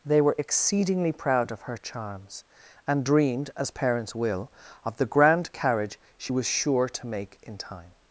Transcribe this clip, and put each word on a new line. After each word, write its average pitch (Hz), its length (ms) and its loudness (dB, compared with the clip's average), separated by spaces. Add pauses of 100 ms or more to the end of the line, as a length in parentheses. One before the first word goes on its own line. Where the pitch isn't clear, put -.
They 151 160 6
were 147 160 4
exceedingly 185 760 0
proud 123 380 0
of 110 120 -10
her 120 140 -8
charms, 101 680 -12 (420)
and 143 180 0
dreamed, 143 520 2
as 139 140 -4
parents 120 440 -2
will, 113 360 -2 (340)
of 113 120 -6
the 135 80 0
grand 156 480 4
carriage 110 460 -2 (180)
she - 160 -8
was 127 160 -2
sure 127 420 0
to - 180 -10
make 101 360 -8
in 104 140 -14
time. 87 360 -16 (180)